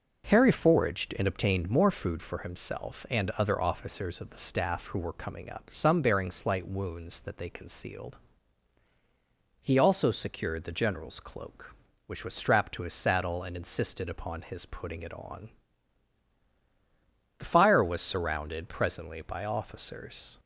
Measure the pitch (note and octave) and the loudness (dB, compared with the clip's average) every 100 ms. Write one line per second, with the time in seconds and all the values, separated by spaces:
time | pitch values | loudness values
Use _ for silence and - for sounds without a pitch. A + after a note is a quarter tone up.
0 | _ _ - G#3 C4 - E3 D3+ E2 F2+ | _ _ 4 8 8 8 6 6 4 -2
1 | - - G2 - G#2 F#2 F2 B2+ G3 - | -4 0 0 4 2 2 4 6 4 4
2 | F#2 E2 - F2+ F2 F2 - - - - | -2 -2 -4 -6 -4 -4 -4 -4 -6 -10
3 | - A#2+ F#2+ - G#2 F#2+ F2 - G2 - | -2 0 0 0 2 2 0 -2 -8 -6
4 | F#2 - - - - - F2 E2+ - G2+ | -6 -6 -10 -4 -2 0 -2 -4 -4 -4
5 | E2 - - - - - - - D3+ F3 | -4 -6 -8 -8 -10 -12 -6 2 4 4
6 | B2 G2 F#2 - - F#2+ F2+ F#2+ F#2+ E2+ | 4 2 2 -2 0 -2 -2 -4 -4 -6
7 | E2 - - - F2 - - - - G2+ | -8 -8 -8 -8 -10 -10 -6 -6 -6 -10
8 | - - _ _ _ _ _ _ _ _ | -12 -14 _ _ _ _ _ _ _ _
9 | _ _ _ _ _ _ - C3 D#3+ F#3 | _ _ _ _ _ _ 2 4 4 4
10 | - - - - F2+ D#2+ F2 E2+ A2+ D#2+ | 2 0 -6 -4 -4 -4 -6 -2 -2 -2
11 | D#2+ - - - - - - - _ _ | -8 -12 -12 -14 -14 -16 -20 -20 _ _
12 | - G#2 F#2+ - - A2 - - E2+ - | -10 -8 -6 -4 4 4 4 -6 -4 0
13 | A2 F#2 F2 F2 F#2 F2 F2+ - A#2 - | 2 2 0 -4 -6 -6 -2 0 0 -2
14 | F#2 F2 F2 E2 - F2 - - F2 E2+ | -6 -6 -8 -10 -10 -10 -10 -8 -8 -8
15 | E2+ D#2+ - - G#2+ _ _ _ _ _ | -10 -12 -12 -12 -14 _ _ _ _ _
16 | _ _ _ _ _ _ _ _ _ _ | _ _ _ _ _ _ _ _ _ _
17 | _ _ _ _ - E3+ G3+ F3 F2+ E2+ | _ _ _ _ 2 6 8 6 4 0
18 | - F#2 E2 D2+ D2+ D#2 - - F#2+ - | 0 0 -2 -2 -4 -8 -8 -2 -2 -2
19 | E2 D#2+ - F2 G#2 A2 - - - F#2 | -8 -12 -10 -6 -4 -4 -6 -8 -8 -10
20 | - - - - | -10 -10 -10 -12